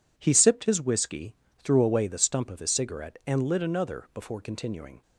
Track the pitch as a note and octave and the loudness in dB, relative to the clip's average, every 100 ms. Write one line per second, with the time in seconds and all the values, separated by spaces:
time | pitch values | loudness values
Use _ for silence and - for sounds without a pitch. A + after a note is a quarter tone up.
0 | _ _ - C#3 A3+ A#3 - F#3+ B2+ A2+ | _ _ 2 6 6 4 -2 0 0 -2
1 | - D2+ F#2 _ _ _ - C3+ A#2 A2+ | -2 -8 -12 _ _ _ 2 4 6 2
2 | G#2 F2+ - C3+ A#2+ F2+ D#2+ - B2+ D#2+ | 0 0 -2 0 -6 -8 -4 -2 -2 -6
3 | D#2 - - C3+ C3 F3+ E3 F3 F3+ C2 | -10 -12 -2 -2 0 -2 -2 -4 -4 -8
4 | - G#2+ - A2 G#2+ G#2+ A#2+ F2+ C#2 C2+ | -10 -16 -10 -10 -10 -8 -6 -8 -12 -20
5 | _ | _